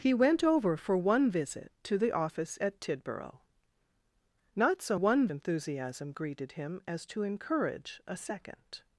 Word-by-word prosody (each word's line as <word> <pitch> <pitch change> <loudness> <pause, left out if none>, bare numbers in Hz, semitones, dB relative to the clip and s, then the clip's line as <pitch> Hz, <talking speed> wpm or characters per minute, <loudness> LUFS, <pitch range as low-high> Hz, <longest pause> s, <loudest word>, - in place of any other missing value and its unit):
He 260 -1 +5
went 290 +7 +5
over 310 - +5
for 190 +4 +1
one 215 +9 +5
visit 160 - -4
to 205 - 0
the 230 +4 +3
office 160 0 -2
at 200 0 -2
Tidborough. - - -6 1.1
Not 370 - +4
so 210 - 0
one 215 +8 +5
enthusiasm 145 -3 -5
greeted 140 -4 -7
him 170 +4 -8
as 170 -1 -6
to 210 - -4
encourage 205 +11 -3
a - - -6
second. - - -10
190 Hz, 145 wpm, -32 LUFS, 155-235 Hz, 1.1 s, He